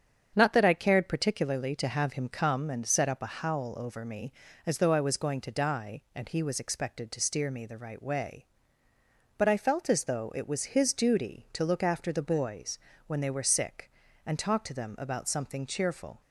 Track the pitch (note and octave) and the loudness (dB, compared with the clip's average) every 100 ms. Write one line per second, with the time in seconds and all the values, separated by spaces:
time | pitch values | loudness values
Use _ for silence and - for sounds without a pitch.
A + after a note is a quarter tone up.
0 | _ _ _ G3+ A3+ A#3+ G3+ E3+ - F#3+ | _ _ _ 4 6 8 6 4 4 4
1 | F3+ D3+ G#3+ - C#3+ C3+ C3+ D3 C3 C3+ | 4 0 0 0 -2 -2 -4 -2 -2 0
2 | C#3+ C3+ B2+ - D#3 C3 D3+ A#2+ A#2 - | -2 -2 -6 0 2 2 -2 -4 0 2
3 | C#3 C3 A2+ - E3 D#3 B2 - A#2+ A2+ | 2 -2 -6 -4 -2 -2 -4 -6 -8 -8
4 | A#2 G#2+ A2+ - - - - D3+ E3+ D#3 | -8 -8 -8 -12 -20 -8 -6 2 4 4
5 | C#3 - D3+ C3+ - A#2 D3 C3+ G#2+ A#2 | 2 0 -2 -4 -4 -2 0 -2 -6 -14
6 | _ - A#2 E3 D3+ B2+ - - B2+ - | _ -12 -4 -2 -2 -4 -6 -6 -6 -6
7 | A2+ - - D3+ C#3+ B2+ A2+ A2+ A#2 A2 | -10 -4 -2 -2 -2 -4 -10 -12 -12 -10
8 | C3+ C#3+ A2 - _ _ _ _ _ _ | -4 -2 -4 -10 _ _ _ _ _ _
9 | _ _ _ - G#3 G#3 - D#4+ - G3 | _ _ _ 2 4 4 4 2 2 2
10 | - A#2+ A2 - - D3 - C4+ C4+ - | 2 -2 -2 -6 -4 -4 2 2 2 2
11 | A#3 A3 A#2 - - - D#3+ F3+ F3+ E3+ | 4 4 0 -10 -14 -2 0 2 2 0
12 | F3 D#3+ C#3+ D#3+ B2 G#2+ - - - - | -2 -2 0 0 0 -4 -10 -12 -14 -20
13 | - D3 C#3 C3+ B2+ - A#2+ - - _ | -4 -2 0 0 2 2 0 -8 -20 _
14 | _ _ - D#3 - A3 - C3 A2 G#2 | _ _ -4 -4 0 0 -2 -8 -8 -8
15 | C3+ B2 - D3+ C3+ C3+ C3+ - F#3 E3 | -4 -4 -2 -4 -4 -6 -6 -2 -2 -2
16 | D#2+ - _ | -12 -14 _